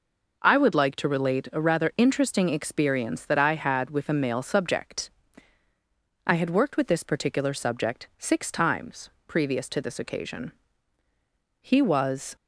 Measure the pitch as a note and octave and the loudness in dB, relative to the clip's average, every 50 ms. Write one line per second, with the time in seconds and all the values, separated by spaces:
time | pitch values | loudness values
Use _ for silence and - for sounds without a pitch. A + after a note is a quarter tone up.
0 | _ _ _ _ _ _ _ _ - F3 A#3 C#4 C#4+ A3+ - D3+ C#3+ C#3 C#3 - | _ _ _ _ _ _ _ _ 4 4 6 6 4 4 4 4 2 2 0 -2
1 | - C#3+ C#3+ C3+ C3+ C3 C3 C3 - - - D#3 D#3 E3 D#3+ E3 F#3 - _ - | -2 0 0 2 2 2 0 0 -2 -4 -4 0 2 2 2 2 0 0 _ 2
2 | A#3 C4 C4 - C#4 - - G#3 F#3 F3 C#3 D3+ - - - - D3+ C#3 C3+ C3 | 2 2 4 2 0 0 2 0 0 2 0 -2 -4 -4 -2 0 0 2 2 0
3 | A#2 A2+ - - - _ D3 C#3+ C#3+ D3+ D#3+ D3 - C#3+ C3+ C3 B2+ - D3 C#3+ | -2 -4 -6 -8 -2 _ 2 2 4 2 2 0 0 0 0 0 0 -2 -4 -4
4 | C#3 - D3+ D3 C3+ B2 A#2 A#2+ C3+ - - G3+ F3+ - A#2+ - - _ - - | -2 0 -2 0 0 0 -2 -4 -4 0 0 0 0 0 -4 -4 -4 _ -12 -12
5 | - - _ _ _ _ _ - _ _ _ _ _ _ _ _ _ _ _ _ | -12 -12 _ _ _ _ _ -20 _ _ _ _ _ _ _ _ _ _ _ _
6 | _ _ _ _ _ - F3 E3 F3 E3+ E3 F#3+ C4+ C#4+ - - C4+ - F3 D#3 | _ _ _ _ _ 0 2 2 0 0 2 0 0 2 0 -4 0 0 -2 -2
7 | - - D#3 C#3+ - C#3+ - C#3+ C#3 C#3 C#3 - - A#2+ A#2 - A#2 A2 A#2+ _ | 0 -4 -4 -2 -2 -2 -2 0 -2 -2 -4 -2 -4 -4 -2 0 -2 -4 -4 _
8 | - _ _ _ - - D#4+ - - - - - E3+ D#3+ A2+ F2+ - - - - | -16 _ _ _ -2 -2 -2 -2 -2 -8 -2 0 0 0 0 -2 -6 -12 -16 -18
9 | - - _ _ _ - - F3 D3 C3+ C3+ B2+ C3+ - - D3+ C3+ B2 - - | -20 -20 _ _ _ -4 -2 -2 0 0 -2 -4 -6 -4 -6 -6 -6 -6 -8 -8
10 | - - - - E2 - - F2+ - E3 - _ _ _ _ _ _ _ _ _ | -8 -8 -8 -8 -8 -8 -8 -10 -10 -12 -12 _ _ _ _ _ _ _ _ _
11 | _ _ _ _ _ _ _ _ _ _ _ _ _ - B3+ C#4 C#4+ G3+ D3+ C3+ | _ _ _ _ _ _ _ _ _ _ _ _ _ 2 2 4 4 4 2 2
12 | C3+ C3+ C3+ C#3 - - - _ _ | 2 0 -4 -6 -8 -14 -16 _ _